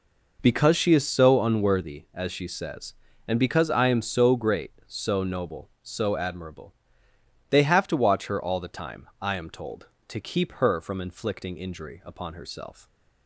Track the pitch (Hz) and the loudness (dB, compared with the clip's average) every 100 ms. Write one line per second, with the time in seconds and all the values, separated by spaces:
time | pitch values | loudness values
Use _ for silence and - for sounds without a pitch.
0 | _ _ _ - - - 151 165 - 160 | _ _ _ 2 2 6 4 4 4 4
1 | 139 - 131 131 110 110 101 95 78 73 | 4 4 6 6 2 2 2 2 -2 -14
2 | - - 92 - 90 - 80 - - - | -14 -8 -8 -6 -10 -8 -8 -10 -16 -20
3 | _ _ - 117 127 165 160 - 127 120 | _ _ -4 0 2 2 2 2 2 2
4 | - - 123 127 110 95 71 _ _ - | 0 4 4 4 2 0 -4 _ _ -8
5 | - 98 95 90 87 76 - _ - - | -2 -2 -2 -4 -6 -10 -16 _ -16 -4
6 | 107 90 90 87 80 73 101 _ _ _ | -2 -2 -4 -8 -14 -14 -20 _ _ _
7 | _ _ _ _ _ 143 143 180 196 151 | _ _ _ _ _ 2 6 2 2 2
8 | 113 98 - 101 87 92 87 - 76 50 | 2 2 0 -4 -2 -4 -6 -10 -12 -12
9 | - _ 98 95 82 - 76 55 - _ | -18 _ -6 -4 -8 -10 -12 -12 -16 _
10 | _ 110 - 175 180 - 120 85 - 95 | _ -10 -4 -2 -2 0 2 2 -4 -6
11 | 90 - 110 - 92 85 92 85 73 82 | -6 -6 -6 -6 -8 -8 -10 -10 -12 -14
12 | - - 85 82 69 - - - _ _ | -18 -12 -12 -10 -14 -12 -14 -16 _ _
13 | _ _ | _ _